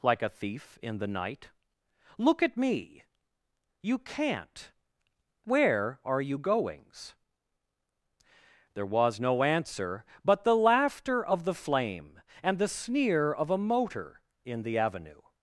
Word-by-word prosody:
Like 120 -2 +3
a 110 - -1
thief 105 +8 -10
in 115 -2 -7
the 105 0 -5
night? 95 -3 -7 0.7
Look 320 +9 +4
at 335 -8 +2
me! 260 0 -2 0.8
You 250 +6 -1
can't! 290 +4 -5 0.7
Where 135 - +3
are 130 +1 0
you 140 0 -3
goings?" 190 - -3 1.6
There 100 - -5
was 115 +2 +2
no 125 +1 +2
answer 115 - -1 0.2
but 200 0 +4
the 230 0 +6
laughter 245 +1 +4
of 190 -3 0
the 190 +2 -1
flame 95 - -3 0.2
and 190 +1 +1
the 210 - +3
sneer 205 - +1
of 155 +2 -3
a 190 - +3
motor 230 +2 -2 0.2
in 120 -2 -7
the 115 0 -3
Avenue. 95 -9 -3
145 Hz, 130 wpm, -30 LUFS, -, 1.6 s, the